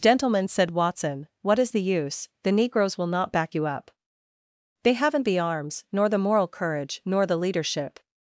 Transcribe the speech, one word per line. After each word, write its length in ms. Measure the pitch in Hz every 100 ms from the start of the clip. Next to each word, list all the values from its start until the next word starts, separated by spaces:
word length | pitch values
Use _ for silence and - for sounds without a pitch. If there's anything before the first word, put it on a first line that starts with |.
"Gentlemen," 460 | 220 254 262 208 190
said 240 | - 175
Watson, 560 | 170 170 - 156 139 151 _
"what 160 | 196 214
is 120 | 247
the 100 | 220
use? 460 | 185 180 143 - - _
The 100 | 190
negroes 460 | 202 247 226 196 -
will 80 |
not 260 | 175 180 185
back 240 | 170 160
you 140 | 160 151
up. 240 | 135 - _ _ _ _ _ _ _ _ _
They 80 | 240
haven't 320 | 247 302 294
the 160 | 240 180
arms, 460 | 170 160 147 - -
nor 200 | 196 208
the 80 | 202
moral 300 | 196 214 180
courage, 540 | - 170 151 139 - 185
nor 220 | 190 190
the 80 | 170
leadership." 640 | 180 180 156 156 139 - _ _